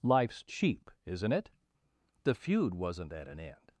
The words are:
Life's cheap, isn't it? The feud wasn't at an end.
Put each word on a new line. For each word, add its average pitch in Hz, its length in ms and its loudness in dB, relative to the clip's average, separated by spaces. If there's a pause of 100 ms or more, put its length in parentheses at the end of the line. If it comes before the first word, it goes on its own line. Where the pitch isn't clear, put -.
Life's 127 400 4
cheap, - 460 0 (160)
isn't 92 260 -2
it? 185 200 0 (720)
The 131 120 4
feud 175 380 0
wasn't 87 400 -4
at 78 140 -10
an 71 120 -12
end. 80 220 -14 (180)